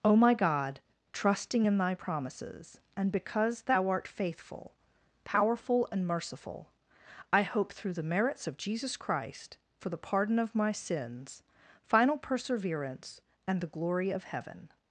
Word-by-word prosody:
O 210 0 +8
my 240 +2 +9
God, 145 - +1 0.3
trusting 210 +3 +2
in 205 -1 +4
Thy 185 -1 +2
promises, 155 -2 -7 0.2
and 195 0 +1
because 220 +4 -1
Thou 190 -8 +3
art 190 0 0
faithful, 180 -5 -7 0.5
powerful 235 +4 +2
and 195 -4 -1
merciful, 170 0 -6 0.6
I 195 - +8
hope 205 0 -1
through 195 -4 -6
the 165 -2 -5
merits 205 - 0
of 135 - -6
Jesus 230 - -3
Christ, - - -5 0.2
for - - -7
the - - -5
pardon 210 +3 +1
of 230 0 -1
my 215 -1 +3
sins, 135 - -6 0.4
final 250 +6 +5
perseverance 195 - -4 0.3
and 190 -1 +1
the 175 -3 -6
glory 180 +4 -1
of 190 -1 -4
heaven. - - -9
195 Hz, 145 wpm, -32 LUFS, 170-225 Hz, 0.6 s, my